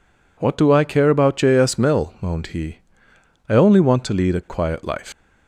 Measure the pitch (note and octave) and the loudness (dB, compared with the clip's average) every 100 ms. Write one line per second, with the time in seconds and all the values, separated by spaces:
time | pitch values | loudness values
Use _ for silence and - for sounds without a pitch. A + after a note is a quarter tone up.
0 | _ _ _ _ A#2+ - D3+ C#3+ D3 D3 | _ _ _ _ -6 0 2 2 2 0
1 | D3 C#3+ C#3 C3+ C3+ C3 B2+ - C3 C3+ | 0 2 0 0 2 2 0 0 0 0
2 | D#2 _ F2+ E2 E2 E2+ D#2 - _ _ | -4 _ -6 -6 -8 -10 -10 -12 _ _
3 | _ _ _ _ - A2+ G3 G3 C#3 B2+ | _ _ _ _ -2 2 4 4 4 0
4 | - G2 F#2 F2 - - E2 D#2+ - - | -2 -2 -2 -2 -6 -6 -4 -6 -8 -10
5 | - - _ _ | -12 -20 _ _